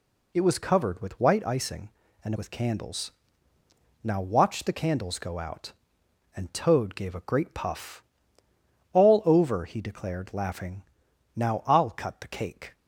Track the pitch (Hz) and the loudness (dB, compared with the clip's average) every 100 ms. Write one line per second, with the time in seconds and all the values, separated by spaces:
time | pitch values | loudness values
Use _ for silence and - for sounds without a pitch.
0 | _ _ _ 175 185 - - 190 104 87 | _ _ _ 2 2 0 2 2 2 -6
1 | 95 - 127 214 113 127 - 82 101 _ | -10 2 2 4 0 -4 -4 -8 -12 _
2 | _ _ 110 107 107 - 120 107 - - | _ _ -6 -6 -6 -4 -2 -2 -6 -10
3 | - _ _ _ _ _ _ _ _ _ | -10 _ _ _ _ _ _ _ _ _
4 | 110 98 92 117 196 - - - 160 143 | -4 -4 2 4 4 2 -6 -2 0 0
5 | 90 - 90 85 80 - - _ _ _ | -4 -8 -8 -8 -8 -10 -16 _ _ _
6 | _ _ _ - 95 - - 156 101 - | _ _ _ -12 -10 -2 4 4 2 -6
7 | 95 90 - 131 170 - 92 - - - | -8 -8 -2 -2 -2 -6 -6 -8 -12 -18
8 | _ _ _ _ _ _ _ _ _ 185 | _ _ _ _ _ _ _ _ _ 6
9 | 208 214 170 165 156 98 82 113 104 - | 8 6 6 6 4 0 -4 -8 -8 -8
10 | 98 90 92 98 95 - 92 98 - _ | -6 -6 -6 -4 -4 -6 -10 -12 -16 _
11 | _ _ _ - 117 110 - 151 131 - | _ _ _ -4 -2 -2 4 4 4 -4
12 | - - - - 110 - - _ | -10 -10 -14 -8 -8 -8 -20 _